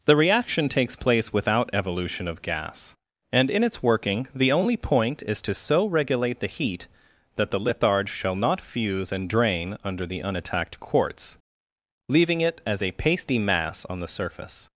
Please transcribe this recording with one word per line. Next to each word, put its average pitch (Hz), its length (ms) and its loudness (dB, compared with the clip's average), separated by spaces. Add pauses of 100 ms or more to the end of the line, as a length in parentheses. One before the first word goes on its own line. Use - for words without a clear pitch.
The 151 100 8
reaction 170 520 2
takes 127 280 0
place 117 360 2
without 107 420 2
evolution 90 540 -2
of 82 140 -8
gas, 80 540 -8 (360)
and 131 180 4
in 214 140 0
its 233 200 -2
working 113 500 2
the 131 180 2
only 190 240 2
point 127 520 0
is 107 140 -2
to 101 120 -2
so 170 320 2
regulate 135 540 0
the 101 80 -2
heat - 400 -6 (480)
that 107 160 0
the 98 80 0
litharge 101 480 2
shall 95 280 -4
not 131 260 0
fuse 98 500 -4
and 95 160 -4
drain 101 560 0
under 92 220 -4
the 87 160 -6
unattacked 90 580 -4
quartz, - 580 -2 (720)
leaving 165 320 4
it 165 240 0
as 104 160 -2
a 92 120 -2
pasty - 460 0
mass 87 500 0
on 92 100 -6
the 87 80 -4
surface. - 580 -6 (100)